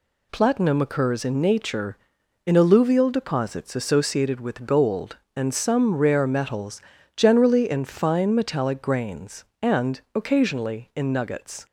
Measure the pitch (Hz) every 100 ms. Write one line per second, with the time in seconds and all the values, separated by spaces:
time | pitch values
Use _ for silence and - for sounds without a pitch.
0 | _ _ _ - 220 277 175 143 135 -
1 | 127 120 127 135 170 220 - 110 104 -
2 | _ _ _ _ - 175 170 208 247 254
3 | 262 254 - 135 110 175 - 127 - 147
4 | 143 143 135 123 120 - 120 143 123 95
5 | - - _ - 135 - - 240 240 156
6 | 147 143 135 135 135 107 101 - - _
7 | _ - 220 233 247 247 247 139 131 -
8 | 160 165 196 226 220 151 131 135 - 131
9 | 113 78 92 - _ _ 240 165 123 131
10 | _ 220 - 277 247 135 113 110 120 -
11 | 139 131 113 - - - -